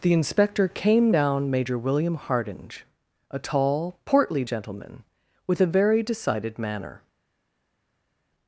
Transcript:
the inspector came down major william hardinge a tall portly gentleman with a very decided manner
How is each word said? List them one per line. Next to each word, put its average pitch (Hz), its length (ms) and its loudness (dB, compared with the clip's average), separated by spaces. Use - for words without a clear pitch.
the 175 120 2
inspector 196 540 2
came 226 440 4
down 143 420 2
major 127 260 0
william 147 380 -2
hardinge 113 720 -6
a 131 80 -6
tall 147 640 -2
portly 170 400 2
gentleman 101 640 -8
with 180 160 2
a 185 40 6
very 202 360 2
decided 113 560 -4
manner 104 440 -6